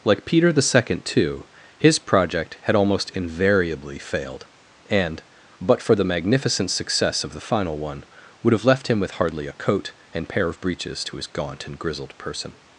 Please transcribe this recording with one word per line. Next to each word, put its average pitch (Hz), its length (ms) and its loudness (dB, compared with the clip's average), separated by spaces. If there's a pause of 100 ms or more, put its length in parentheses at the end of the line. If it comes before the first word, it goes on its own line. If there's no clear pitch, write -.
Like 104 220 2
Peter 170 260 4
the 147 100 4
second, 117 440 2
too, 73 420 0 (300)
his 156 220 4
project 85 640 0
had 107 120 2
almost 101 360 2
invariably 85 880 0
failed, 67 480 -8 (420)
and, 87 340 0 (360)
but 113 220 2
for 117 140 4
the 98 80 0
magnificent 92 680 0
success - 520 -2
of 73 100 -10
the 73 60 -12
final 92 380 -2
one, 73 280 -8 (380)
would 117 100 6
have 104 120 0
left 131 220 2
him 113 120 0
with 92 120 -2
hardly 80 360 -2
a 69 60 -10
coat - 400 -2 (200)
and - 140 -6
pair 95 220 -2
of 82 100 -8
breeches 82 460 -6
to - 140 -10
his 67 100 -10
gaunt 69 380 -8
and 71 120 -12
grizzled 69 400 -8
person. - 360 -10 (240)